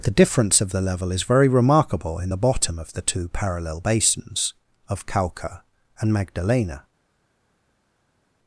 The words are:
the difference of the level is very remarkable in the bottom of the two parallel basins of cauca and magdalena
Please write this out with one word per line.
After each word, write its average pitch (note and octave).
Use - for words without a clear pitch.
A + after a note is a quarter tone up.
the A#2
difference B2+
of F#2+
the F#2+
level F#2
is F2+
very C3+
remarkable B2
in F2+
the F#2+
bottom F#2+
of D#2+
the F2+
two F2
parallel E2+
basins G#2
of -
cauca F#2
and A2
magdalena G2